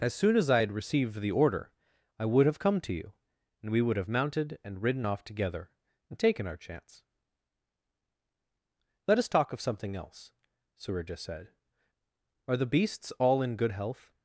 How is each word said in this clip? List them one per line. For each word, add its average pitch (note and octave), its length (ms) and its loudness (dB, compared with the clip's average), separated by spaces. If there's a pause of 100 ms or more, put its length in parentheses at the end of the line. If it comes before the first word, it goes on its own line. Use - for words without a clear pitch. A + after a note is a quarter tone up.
As B2 140 -2
soon G#3+ 200 4
as F3 140 4
I A#2+ 120 6
had G#2+ 120 2
received G#2+ 480 -2
the G2+ 140 -2
order A2 400 2 (480)
I A2+ 40 -2
would B2+ 220 6
have D3+ 140 0
come G3+ 220 0
to F#2+ 120 -6
you, E2+ 220 -8 (480)
and G#2+ 80 -4
we A#2 100 4
would A#2 160 2
have F#2 100 -2
mounted D3 560 -2
and G2 160 -10
ridden A#2+ 280 0
off G2+ 180 -2
together, F#2 460 -4 (400)
and A2+ 100 -16
taken A3 260 2
our D#2+ 120 -8
chance." - 460 -18 (2000)
"Let G#3+ 100 6
us B3 120 -2
talk D3+ 240 2
of - 80 -10
something G#2 340 -4
else," - 380 -14 (400)
Surajah F2+ 420 -6
said. - 360 -12 (960)
"Are B2+ 120 0
the C3 80 0
beasts E3 460 0
all C3 300 4
in A#2+ 140 -2
good A2+ 160 0
health?" G2+ 400 -8 (120)